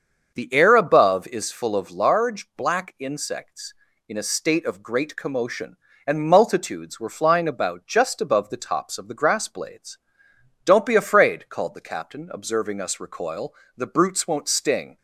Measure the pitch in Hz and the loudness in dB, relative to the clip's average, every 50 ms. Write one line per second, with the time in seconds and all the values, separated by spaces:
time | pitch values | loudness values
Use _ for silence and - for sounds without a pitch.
0 | _ _ _ _ _ _ _ - 117 - 127 139 165 202 240 233 185 139 165 147 | _ _ _ _ _ _ _ -12 -8 0 4 4 6 6 6 6 4 6 6 6
1 | 110 95 95 92 90 - 127 110 101 - - - 123 113 104 101 90 - 90 87 | 8 6 4 0 -4 -6 -8 -8 -8 -8 -8 -6 -4 -2 -2 -2 -4 -4 -4 0
2 | 104 127 170 214 233 247 214 202 - _ _ - 123 151 170 185 185 - _ _ | 2 2 2 2 0 -4 -6 -10 -16 _ _ -6 -4 -4 -4 -4 -6 -10 _ _
3 | 135 131 147 147 - - 85 - - _ _ - - - _ _ _ _ _ _ | -10 -10 -8 -10 -8 -8 -10 -10 -10 _ _ -18 -18 -18 _ _ _ _ _ _
4 | _ _ 110 104 101 - - - _ 160 160 165 - 120 95 98 101 - 113 123 | _ _ -10 -8 -6 -6 -6 -4 _ 0 -2 0 -2 -6 -8 -8 _ -4 -4 -4
5 | 156 151 - - - 151 135 127 120 120 - - - - - _ _ _ _ _ | -4 -4 -10 -10 -10 -6 -4 -4 -6 -6 -8 -10 -12 -12 -14 _ _ _ _ _
6 | _ - 151 156 151 156 175 196 226 220 - 180 - - 101 82 82 82 - - | _ -4 -4 -2 2 6 6 6 6 6 2 -4 -4 -6 -10 -10 -10 -14 -12 -10
7 | 113 107 - - 156 160 165 175 170 156 127 - 107 90 87 90 _ _ - 214 | -10 -10 -6 0 2 2 2 2 0 -4 -4 -2 -4 -4 -4 -8 _ _ 0 0
8 | 254 - - - 220 135 113 104 101 - 127 - - - - 73 - - - - | 0 0 -2 -6 -2 2 2 0 0 -2 -10 -12 -6 -6 -6 -6 -6 -8 -12 -14
9 | 95 104 117 - 143 160 196 220 - - _ 92 73 - - - _ - - _ | -12 -14 -6 0 0 0 0 0 -4 -10 _ -12 -12 -12 -12 -20 _ -20 -20 _
10 | _ _ _ _ _ _ _ _ _ _ _ _ _ - 185 220 - 262 226 202 | _ _ _ _ _ _ _ _ _ _ _ _ _ 6 6 6 6 4 2 2
11 | - - - 208 170 117 85 80 - _ - - 92 82 - 90 _ - - 82 | 2 4 4 6 6 4 2 -6 -14 _ -8 -6 -6 -6 -8 -12 _ -8 -8 -8
12 | 80 _ - 139 165 180 - 104 98 104 113 110 104 104 101 101 92 - - - | -8 _ -14 -16 -14 -14 -14 -14 -8 -4 -2 -2 -2 -4 -6 -6 -6 -8 -8 -10
13 | 92 - - - 90 80 80 95 123 151 _ _ _ _ _ - 123 113 _ 156 | -10 -16 -10 -8 -8 -8 -6 -8 -10 -10 _ _ _ _ _ -10 -10 -2 _ 0
14 | 175 190 185 - - - 160 143 - - - - _ 156 127 98 73 67 65 _ | 0 2 0 -6 -4 -4 -6 -4 -4 -4 -4 -2 _ 0 -2 -2 -4 -10 -20 _